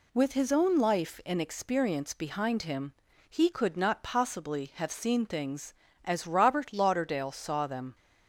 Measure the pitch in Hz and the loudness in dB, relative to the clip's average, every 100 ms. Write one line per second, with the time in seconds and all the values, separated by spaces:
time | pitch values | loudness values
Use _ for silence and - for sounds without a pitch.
0 | _ 240 269 262 262 285 370 339 220 202 | _ 2 2 2 2 4 4 4 4 2
1 | 160 - - 175 160 - - 254 247 147 | 0 -8 -4 -2 -2 -6 -2 0 2 0
2 | 147 - 151 196 220 226 165 135 143 _ | -4 -8 -6 -2 -2 -2 -2 -6 -6 _
3 | _ _ _ - 339 - 202 165 190 - | _ _ _ 2 2 4 -2 2 0 -2
4 | - 247 247 190 147 147 139 - 160 - | -2 -2 -2 -6 -6 -6 -6 -6 -8 -4
5 | 226 240 220 160 139 143 - _ _ _ | 0 0 0 -4 -4 -8 -12 _ _ _
6 | - 175 170 175 226 285 269 202 196 180 | -4 -4 0 4 4 4 -6 2 2 2
7 | 160 139 135 - - 147 143 131 127 127 | 0 -2 -4 -8 -4 -2 -2 -4 -8 -14
8 | _ _ | _ _